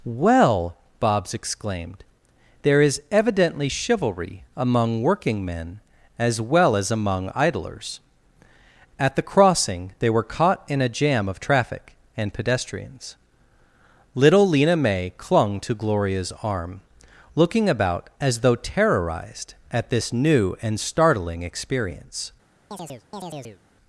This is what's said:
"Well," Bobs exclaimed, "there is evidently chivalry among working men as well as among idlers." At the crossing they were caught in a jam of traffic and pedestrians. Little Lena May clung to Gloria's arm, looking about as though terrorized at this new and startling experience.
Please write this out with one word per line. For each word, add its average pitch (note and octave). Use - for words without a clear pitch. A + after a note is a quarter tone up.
"Well," B2
Bobs G#2
exclaimed, F#2
"there C#3+
is D3
evidently F#3+
chivalry G2
among A#2
working B2
men E2+
as A#2
well C#3
as G2+
among G2
idlers." B2
At C#3
the D#3+
crossing G#2
they A#2
were A2+
caught -
in C#3
a B2
jam A#2+
of F#2+
traffic -
and G#2
pedestrians. A#2
Little E3
Lena D#3
May F#2+
clung G#2+
to -
Gloria's G2+
arm, F#2+
looking G3
about G2+
as B2
though B2
terrorized G2+
at A#2
this A2+
new A#2+
and G#2+
startling F#2
experience. F#2+